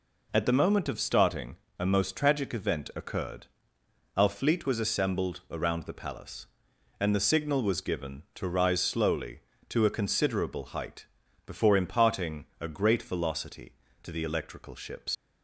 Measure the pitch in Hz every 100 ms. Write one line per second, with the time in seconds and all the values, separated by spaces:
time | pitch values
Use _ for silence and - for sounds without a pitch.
0 | _ _ _ 110 104 127 180 208 156 113
1 | - 117 92 82 62 - _ - 92 98
2 | 95 - 143 147 135 113 101 78 71 82
3 | - 95 62 57 - _ _ _ _ _
4 | _ - 101 - 139 - - 113 107 -
5 | 95 92 92 87 _ 80 82 82 82 -
6 | 73 60 50 - - _ _ _ _ _
7 | 104 101 - 156 151 139 104 90 - 78
8 | 67 69 - - 92 90 92 90 - 117
9 | 104 80 62 58 _ _ _ 117 107 -
10 | 98 - 147 110 82 73 65 80 57 -
11 | - _ _ _ - 92 110 98 90 120
12 | 113 110 85 78 65 _ 82 76 104 120
13 | - 90 82 78 - - - _ _ _
14 | - 80 78 80 - - - 64 - -
15 | - - _ _